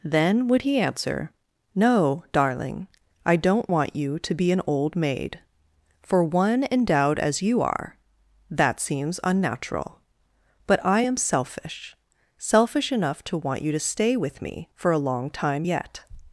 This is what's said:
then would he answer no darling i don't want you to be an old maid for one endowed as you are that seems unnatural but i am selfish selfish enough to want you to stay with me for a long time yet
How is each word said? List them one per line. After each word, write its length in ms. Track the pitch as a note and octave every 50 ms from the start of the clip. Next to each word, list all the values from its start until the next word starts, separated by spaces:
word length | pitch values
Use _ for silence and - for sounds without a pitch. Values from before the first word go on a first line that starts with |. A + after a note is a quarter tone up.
| -
then 440 | D#3 D#3 D#3 D#3 F3+ G3+ A#3+ B3+
would 160 | A#3+ B3 C4 -
he 160 | C#4 C#4 C4
answer 520 | F#3+ C3+ C3+ - - - - - - - _ _ _ _ _ _ _ _ _
no 480 | F#3 G#3+ A#3+ B3 G#3+ E3 C#3 C#3 E3+ - _
darling 560 | - D3 C#3 C3+ B2+ C#3 - C3 - - F#3 _ _ _ _ _ _ _ _
i 120 | - E3+
don't 340 | E3+ D#3+ F#3 G3 A#3 - -
want 260 | F3+ D#3+ C#3+ - -
you 220 | C#3+ D3 C#3 C#3+
to 160 | E3 - - F3
be 180 | D3+ F3+ F3
an 120 | F3+ F#3 -
old 300 | - D3 C#3 C#3+ D3+ -
maid 460 | F3 D#3+ C#3+ C3 - - - - - _ _ _ _ _ _ _ _ _ _ _ _
for 220 | _ - G3 F3+ E3+
one 440 | D#3 E3+ F3+ F#3+ G#3 A#3 B3+ C#4 -
endowed 480 | B3+ B3+ A#3+ G3+ E3 C#3+ C#3 C#3+ D3+ -
as 240 | - D3 C#3+ - F#3
you 180 | G#3 B3 A3
are 360 | - - - - - - - _ _ _ _ _ _ _ _ _ _ _
that 300 | E3 C#3+ D3+ B2+ A2+ -
seems 400 | - - D#3 C#3 C#3+ D#3 F3+ - -
unnatural 760 | F3+ F#3 F#3+ F#3 C3 A2+ - - - - D2+ - - - _ _ _ _ _ _ _ _ _ _ _ _ _ _
but 180 | - G3 - -
i 180 | F#3 G3 A3
am 180 | A#3+ B3+ B3+ B3
selfish 760 | - - - C3+ B2+ - - - - - - - - - - _ _ _ _ _ _ _ _ _
selfish 520 | - - - G#3+ A#3 A3+ - D4+ C#4 -
enough 320 | C4+ A3+ F3+ C#3 D3 - _
to 120 | - -
want 240 | D#3+ - C#3 C3 -
you 120 | - D3+
to 80 | D3+ D#3
stay 360 | - - - - G#3+ A#3 C4
with 240 | B3 D#3 C#3 - -
me 300 | - - - - E3+ _ _
for 160 | - - F3+
a 140 | E3 D3+ C#3+
long 240 | C3+ B2+ B2 B2+ D3
time 380 | - - - D3 C#3 C#3+ E3
yet 400 | F3 F3 - - - - - - _ - - - -